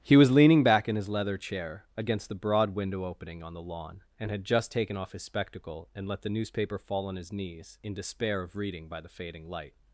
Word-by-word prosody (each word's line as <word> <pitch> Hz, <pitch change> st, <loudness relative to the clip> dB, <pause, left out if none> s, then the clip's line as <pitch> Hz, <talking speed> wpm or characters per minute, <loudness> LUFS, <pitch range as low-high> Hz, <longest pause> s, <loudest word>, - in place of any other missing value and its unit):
He 140 Hz, -, +8 dB
was 140 Hz, -2 st, +10 dB
leaning 150 Hz, +2 st, +9 dB
back 110 Hz, -2 st, +5 dB
in 110 Hz, -, 0 dB
his 105 Hz, -2 st, -4 dB
leather 100 Hz, -1 st, -3 dB
chair, 95 Hz, -1 st, -8 dB
against 110 Hz, -1 st, -3 dB
the 105 Hz, -, -8 dB
broad 105 Hz, +1 st, +1 dB
window 95 Hz, -2 st, -5 dB
opening 85 Hz, -2 st, -11 dB
on 80 Hz, +1 st, -13 dB
the 85 Hz, 0 st, -13 dB
lawn, 85 Hz, +2 st, -12 dB, 0.2 s
and 110 Hz, -1 st, -7 dB
had 105 Hz, -2 st, -6 dB
just 115 Hz, +1 st, +1 dB
taken 110 Hz, -4 st, -2 dB
off 95 Hz, -1 st, -8 dB
his -, -, -12 dB
spectacle -, -, -8 dB
and 100 Hz, -1 st, -9 dB
let 100 Hz, -1 st, -6 dB
the 105 Hz, -, -5 dB
newspaper 105 Hz, -1 st, -4 dB
fall 95 Hz, 0 st, -5 dB
on 95 Hz, -1 st, -7 dB
his 90 Hz, +2 st, -13 dB
knees, 90 Hz, -5 st, -10 dB
in 105 Hz, -2 st, -9 dB
despair 100 Hz, +1 st, -4 dB
of 90 Hz, +2 st, -14 dB
reading 95 Hz, -6 st, -7 dB
by 80 Hz, 0 st, -11 dB
the 85 Hz, -, -20 dB
fading 85 Hz, -3 st, -13 dB
light. 80 Hz, -6 st, -11 dB
100 Hz, 235 wpm, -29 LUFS, 90-105 Hz, 0.2 s, was